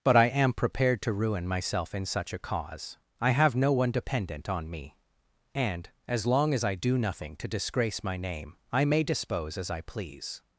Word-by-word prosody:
But 130 Hz, -3 st, +7 dB
I 115 Hz, 0 st, +10 dB
am 135 Hz, 0 st, +3 dB
prepared 125 Hz, 0 st, +2 dB
to 110 Hz, -, 0 dB
ruin 105 Hz, -4 st, -1 dB
myself 90 Hz, -1 st, -2 dB
in 95 Hz, -2 st, -4 dB
such -, -, -3 dB
a -, -, -5 dB
cause. -, -, -6 dB, 0.2 s
I 125 Hz, +2 st, +4 dB
have 150 Hz, +1 st, +6 dB
no 135 Hz, +3 st, +4 dB
one 125 Hz, -1 st, +3 dB
dependent 105 Hz, -, -3 dB
on 85 Hz, -4 st, -3 dB
me; 75 Hz, -4 st, -10 dB, 0.6 s
and, 100 Hz, -11 st, -2 dB, 0.2 s
as 120 Hz, -2 st, -1 dB
long 140 Hz, +4 st, +4 dB
as 120 Hz, -3 st, +1 dB
I 100 Hz, -, +1 dB
do 125 Hz, +7 st, +1 dB
nothing 90 Hz, -9 st, -3 dB
to -, -, -7 dB
disgrace 115 Hz, -5 st, -1 dB
my 95 Hz, -3 st, -3 dB
name, 85 Hz, -4 st, -7 dB, 0.2 s
I 135 Hz, +4 st, +4 dB
may 155 Hz, +2 st, +4 dB
dispose 80 Hz, -, -2 dB
as 95 Hz, 0 st, -4 dB
I 80 Hz, -2 st, -4 dB
please. -, -, -8 dB
110 Hz, 200 wpm, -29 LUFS, 90-125 Hz, 0.6 s, I